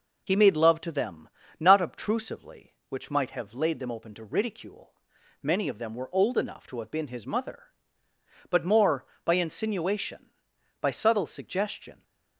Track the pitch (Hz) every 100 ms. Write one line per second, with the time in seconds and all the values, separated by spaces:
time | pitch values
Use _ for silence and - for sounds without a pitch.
0 | _ _ - 196 208 156 160 160 170 143
1 | 110 80 80 _ - _ 165 196 160 -
2 | - 220 - 110 76 76 - _ _ 131
3 | - 147 131 131 101 120 160 139 123 113
4 | 113 107 107 160 226 - 104 80 - _
5 | _ _ _ _ 135 190 170 107 113 113
6 | 131 190 214 240 123 - - 120 110 156
7 | 147 123 107 208 - - - _ _ _
8 | _ _ _ - - 175 156 220 196 135
9 | _ _ - 180 165 - 220 196 165 208
10 | - - _ _ _ _ _ _ 143 -
11 | 220 220 156 - - 180 208 - - -
12 | _ _ _